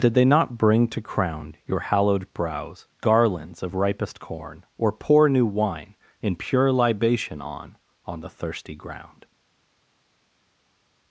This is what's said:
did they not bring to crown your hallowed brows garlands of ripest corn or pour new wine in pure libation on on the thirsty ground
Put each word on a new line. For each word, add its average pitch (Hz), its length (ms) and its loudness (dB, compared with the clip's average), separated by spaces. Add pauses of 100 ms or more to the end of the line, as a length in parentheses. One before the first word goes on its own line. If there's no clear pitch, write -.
did 120 140 2
they 127 100 6
not 135 320 2
bring 113 300 4
to 113 140 -6
crown 80 560 -4 (100)
your 90 140 -2 (100)
hallowed 101 420 0
brows 78 540 -6 (140)
garlands 101 600 2
of 92 140 -6
ripest 98 440 -2
corn 80 460 -12 (140)
or 110 160 2
pour 151 340 4
new 131 180 4
wine 98 480 -4 (280)
in 98 140 0
pure 131 360 0
libation 117 720 0
on 73 360 -12 (280)
on 85 140 -8
the 78 100 -12
thirsty - 460 -8
ground 76 500 -16 (1800)